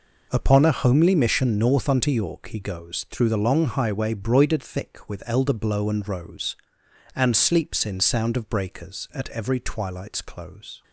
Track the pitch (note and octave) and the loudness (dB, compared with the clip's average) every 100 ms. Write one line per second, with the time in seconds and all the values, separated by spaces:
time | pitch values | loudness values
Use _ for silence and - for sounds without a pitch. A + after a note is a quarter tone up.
0 | _ _ _ A#2+ - C#3 D#3 - B2 C#3 | _ _ _ 0 6 6 6 4 4 6
1 | E3+ F#3 A#2 - B2+ G#2 A#2 C3+ - C3 | 6 4 2 2 0 2 2 2 2 0
2 | D3 B2 F2+ D#2+ - A2 G2+ E2+ E2+ - | 2 0 -2 -6 -10 -8 -6 -8 -8 -12
3 | - - A#2 G#2+ A2 D3 D3+ C#3 A#2 G2+ | -12 0 2 2 2 2 0 0 -2 -2
4 | A2 A2 G2+ B2+ D3 D#3 - - - - | -2 -2 2 4 4 0 -4 -10 -10 -18
5 | - G2+ - A#2+ C3+ A2+ A2 G#2 G#2 G#2 | -10 -10 -2 0 0 0 0 0 0 -2
6 | G#2 F#2 E2+ F2 - - _ _ _ _ | -4 -6 -8 -10 -10 -10 _ _ _ _
7 | - - B2+ A#2 - E3+ - - A2 F#2+ | -14 -2 0 2 2 0 0 -6 -4 -2
8 | - A#2 A#2 A#2+ A2 G#2+ F#2+ - E2+ - | 0 0 0 -2 -2 -4 -4 -8 -14 -14
9 | - C#3 - A#2 G#2+ C3 - - F#2+ F2+ | -10 -8 -6 -6 -2 -2 -2 -4 -6 -6
10 | G2 - - - E2+ F#2 - - _ | -8 -10 -10 -12 -14 -14 -18 -20 _